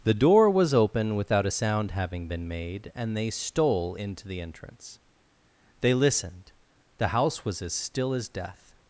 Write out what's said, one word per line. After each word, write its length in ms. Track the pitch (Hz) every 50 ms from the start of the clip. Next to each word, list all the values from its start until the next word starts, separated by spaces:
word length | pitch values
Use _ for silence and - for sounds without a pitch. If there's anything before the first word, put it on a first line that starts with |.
| _
The 100 | 110 110
door 360 | 104 123 160 196 220 220 208
was 240 | 190 190 180 151 139
open 420 | 120 110 101 - 117 107 110 107
without 300 | 104 101 - 110 101 98
a 60 | 98
sound 420 | - - 117 107 107 107 107 95
having 360 | 85 98 92 87 92 87 85
been 200 | 82 85 85 85
made, 440 | 85 85 85 85 85 92 101 - - _
and 200 | 123 117 113 110
they 120 | 107 110 113
stole 680 | - - - - _ 160 156 147 110 90 85 87 90
into 340 | - 104 101 95 - -
the 120 | 98 95 90
entrance. 600 | 85 82 78 - - - - _ - - - _ _ _ _ _ _ _ _ _ _ _ _ _ _ _ _ _
They 120 | - 123 127
listened 580 | 127 139 143 127 - - 92 87 90 98 - _ _ _ _ _ _ _ _ _
the 100 | _ 113
house 360 | 98 117 117 139 160 - - -
was 180 | 110 92 -
as 120 | 92 90 -
still 400 | - - - _ 131 127 131 131
as 140 | 127 110
death. 480 | - - 98 87 90 98 _ _ _ _ _ _